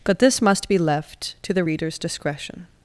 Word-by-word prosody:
But 200 -2 +2
this 255 0 +5
must 200 -2 +3
be 200 - +3
left 150 -3 -2
to 205 - -2
the 185 -2 +1
reader's 160 -1 -3
discretion. 165 +4 -7
175 Hz, 190 wpm, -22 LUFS, 155-200 Hz, -, this